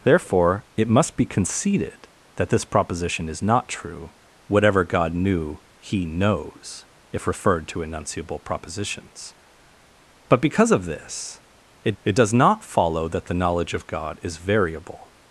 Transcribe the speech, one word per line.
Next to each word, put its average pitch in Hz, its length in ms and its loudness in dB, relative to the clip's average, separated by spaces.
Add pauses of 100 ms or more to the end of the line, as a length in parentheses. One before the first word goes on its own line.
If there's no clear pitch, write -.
Therefore, 98 600 4 (100)
it 110 120 2
must 120 280 4
be - 100 2
conceded - 800 -2 (280)
that - 140 -2
this 113 160 0
proposition 87 640 0
is 80 120 -8
not 113 280 0
true, 82 440 -12 (340)
"Whatever 101 360 4
God 85 300 0
knew 87 480 0 (160)
He - 280 -4
knows," 87 800 -4 (260)
if - 160 -6
referred 85 420 0
to - 100 -10
enunciable 80 640 -10
propositions. - 920 -10 (920)
But 127 140 6
because 214 300 2
of 107 140 2
this, - 560 -12 (420)
it 107 200 -2
it 104 120 0
does 113 180 4
not 175 300 4
follow 82 440 0
that 87 180 -4
the 87 80 -4
knowledge 87 400 0
of - 140 -8
God 78 340 -8
is 85 160 -8
variable. 87 760 -2 (180)